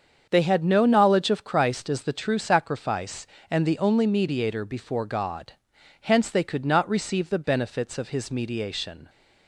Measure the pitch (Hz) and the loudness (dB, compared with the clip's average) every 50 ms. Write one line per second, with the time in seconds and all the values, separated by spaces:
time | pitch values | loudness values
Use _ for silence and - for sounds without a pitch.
0 | _ _ _ _ _ _ - 175 160 170 190 175 160 180 190 202 233 240 233 214 | _ _ _ _ _ _ 2 2 4 4 2 2 2 2 4 4 4 6 6 6
1 | 202 196 196 190 185 - 208 - _ - - 160 135 123 127 - - - 143 127 | 6 6 6 4 2 0 -2 -2 _ -2 0 2 2 2 0 -4 -4 -6 -6 -4
2 | - 151 143 - - - 220 214 - - 190 165 - - 147 - - 123 110 92 | -4 -6 -6 -4 -4 -4 -4 -4 2 2 2 2 2 -2 -8 -6 -4 -4 -4 -4
3 | 92 101 - - - _ - - - _ 160 160 160 156 165 - 185 208 220 226 | -4 -8 -12 -14 -16 _ -20 -20 -10 _ -2 0 2 0 0 0 0 2 2 2
4 | 226 214 202 202 196 151 147 123 117 110 107 110 107 107 131 120 - - 131 117 | 2 2 2 0 0 0 0 -2 -2 -2 -2 -4 -8 -6 -8 -10 -8 -4 -4 -4
5 | 113 107 120 107 101 92 85 82 - - - _ _ _ _ _ _ - _ _ | -4 -4 -4 -4 -4 -4 -6 -10 -14 -18 -20 _ _ _ _ _ _ -20 _ _
6 | - - 220 233 220 - - 190 165 - - 139 131 143 151 170 175 - 214 208 | 0 2 2 2 2 2 -2 -2 -2 0 -4 -4 0 2 2 2 2 2 -4 -4
7 | - - 196 185 170 - 196 180 147 - 135 127 120 - - 131 120 - - - | -2 -2 -4 -4 -2 -2 -4 -4 0 0 0 0 -2 -4 -4 -6 -6 -6 -6 -10
8 | 120 - - 135 117 - 131 123 117 113 120 113 107 101 92 - - - 85 82 | -8 -6 -6 -6 -6 -4 -6 -6 -4 -4 -4 -6 -6 -6 -6 -8 -10 -10 -12 -18
9 | - - _ _ _ _ _ _ _ | -20 -20 _ _ _ _ _ _ _